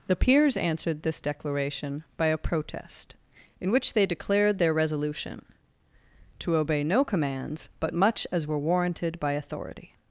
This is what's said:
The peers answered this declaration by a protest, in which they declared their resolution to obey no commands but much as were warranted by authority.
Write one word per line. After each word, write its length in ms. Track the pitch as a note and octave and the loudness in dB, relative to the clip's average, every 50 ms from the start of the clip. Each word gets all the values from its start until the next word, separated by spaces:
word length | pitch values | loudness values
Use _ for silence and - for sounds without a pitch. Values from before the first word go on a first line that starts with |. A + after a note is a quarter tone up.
| _ | _
The 80 | - F#3 | 0 2
peers 420 | - - B3 C4 C#4+ D4+ D4 B3 | 4 4 6 6 6 6 4 2
answered 460 | - - E3+ D#3+ D#3+ - F3 D#3 D3+ - | 0 0 0 -2 -2 -2 -4 -4 -2 -2
this 180 | D#3+ D#3+ - | -4 -4 -2
declaration 800 | - D3+ D3 - - D3 C#3+ C#3+ C#3 C#3+ - - - C#3+ C#3 D3+ - _ _ | -4 -6 -6 -4 -4 -4 -2 -2 -2 -2 -4 -6 -6 -6 -6 -8 -8 _ _
by 100 | - D#3+ | 0 0
a 100 | D#3 D#3 | 0 0
protest, 760 | D#3 - - F3+ D#3+ D3+ - - - - - - - - _ - _ _ _ _ - - _ _ _ | 0 0 -2 -2 -2 -2 -4 -10 -12 -12 -14 -16 -16 -16 _ -20 _ _ _ _ -20 -20 _ _ _
in 120 | - F#3 | -2 2
which 220 | A3 C4 - - - | 2 2 0 2 2
they 120 | A3 G3+ | 2 2
declared 520 | F3+ F3+ - - - G3+ G#3 G#3 G#3 G#3 | 2 0 -6 0 0 2 4 4 2 2
their 160 | F#3 F3 D#3+ D#3 | 2 2 2 4
resolution 680 | D#3 D#3 D3+ D#3 D3 D3 D3+ D3+ - - - - - _ _ - _ _ _ _ _ _ _ _ _ _ _ _ - - - - - | 2 2 0 0 -2 -2 -2 -4 -6 -8 -8 -10 -12 _ _ -20 _ _ _ _ _ _ _ _ _ _ _ _ -20 -20 -20 -18 -8
to 160 | - F3+ E3 | -2 0 2
obey 280 | D#3 D#3 C#3+ D#3 D3 C#3+ | 2 2 2 0 0 2
no 220 | D3+ F3+ B3 C#4+ | 2 2 2 2
commands 640 | - - E3+ D3 C#3 C3+ C3+ B2+ - D3+ - - - _ - | 2 2 0 2 0 -2 -4 -4 -6 -6 -8 -8 -14 _ -4
but 140 | - E3 - | -4 -2 2
much 320 | E3+ F#3 A3 A3+ - - - | 2 2 2 2 0 -6 -2
as 160 | - F3 D3+ | -2 -2 0
were 100 | D3 D3+ | 0 -2
warranted 600 | D3 C#3+ D#3+ F3+ F3+ F3 F3 E3+ - F3 E3 E3 E3 | -2 0 2 2 2 2 0 -2 -2 -4 -4 -4 -2
by 140 | - C#3+ C#3+ | -2 -2 -2
authority. 600 | C#3+ - - D#3 - - - - - - - _ _ _ _ | -2 -4 -6 -8 -8 -8 -10 -10 -14 -16 -20 _ _ _ _